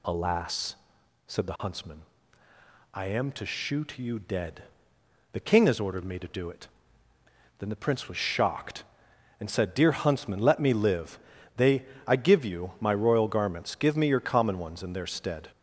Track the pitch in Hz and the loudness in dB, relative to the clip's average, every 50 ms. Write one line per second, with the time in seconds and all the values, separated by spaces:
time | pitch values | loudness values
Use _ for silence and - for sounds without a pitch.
0 | - - 87 85 87 90 87 87 85 85 - - - - - _ _ _ _ _ | -4 -4 -4 -2 -2 -2 -2 -4 -4 -6 -8 -8 -8 -10 -12 _ _ _ _ _
1 | _ _ _ _ _ _ - - 92 90 92 - - 98 90 - - 85 76 78 | _ _ _ _ _ _ -6 -6 -4 -4 -8 -6 -8 -8 -8 -10 -14 -14 -18 -18
2 | 80 _ _ _ _ _ _ _ _ _ _ _ _ _ _ _ _ _ - 95 | -20 _ _ _ _ _ _ _ _ _ _ _ _ _ _ _ _ _ -10 -8
3 | 95 95 101 113 135 139 123 - 104 - - - - - 143 147 151 - - - | -6 -4 -2 -2 -4 -4 -6 -8 -10 -8 -8 -8 -6 -4 -4 -4 -4 -8 -10 -10
4 | 123 120 120 110 92 - 98 90 87 80 76 - - - _ _ _ _ _ _ | -6 -6 -6 -6 -6 -4 -4 -4 -4 -6 -10 -16 -20 -20 _ _ _ _ _ _
5 | _ _ _ _ _ _ - - _ - 202 226 226 160 113 - 107 95 92 92 | _ _ _ _ _ _ -10 -8 _ 6 6 8 8 6 4 2 -2 -4 -4 -6
6 | 87 95 92 92 90 85 - 95 87 85 85 - - - _ _ _ _ _ _ | -6 -6 -8 -8 -10 -8 -8 -8 -8 -8 -10 -12 -20 -20 _ _ _ _ _ _
7 | _ _ _ _ _ _ _ _ _ _ _ _ 101 104 107 - - 151 139 127 | _ _ _ _ _ _ _ _ _ _ _ _ -8 -8 -8 -4 -2 -2 -2 -2
8 | - - 90 - - - - - 110 90 - - - - - - - _ _ _ | -6 -10 -8 -6 -6 -4 2 2 2 2 2 -4 -10 -12 -14 -16 -18 _ _ _
9 | _ _ _ _ _ _ _ _ 107 101 - - 110 92 - 127 156 165 135 - | _ _ _ _ _ _ _ _ -10 -4 0 0 0 0 2 4 4 4 4 2
10 | - 147 143 - - - 95 98 110 139 156 - 151 135 123 107 104 104 92 85 | 2 0 0 0 -4 -6 -4 2 4 2 4 4 2 2 2 4 2 2 2 0
11 | 80 - - - - - - - - _ _ - 123 135 135 131 - - - - | -4 -12 -16 -20 -20 -20 -20 -20 -20 _ _ 2 4 4 4 2 -2 -10 -20 -14
12 | - - 127 131 117 175 202 170 131 104 87 85 90 90 - - 110 107 104 101 | 0 0 0 2 6 6 6 6 4 -4 -6 -6 -8 -10 -8 -2 0 0 2 4
13 | 107 117 117 113 110 104 98 107 104 101 85 85 69 - - _ - 151 147 156 | 4 4 4 4 4 2 2 0 0 0 -2 -6 -10 -12 -6 _ 0 2 2 2
14 | 151 147 135 127 - - - 120 113 107 95 90 87 80 82 - 98 90 90 95 | 2 2 2 0 0 2 2 2 4 2 0 -2 -6 -8 -8 -10 -10 -8 -8 -8
15 | 87 - - - - 98 82 78 76 - _ _ | -8 -8 -10 -8 -6 -6 -8 -8 -12 -18 _ _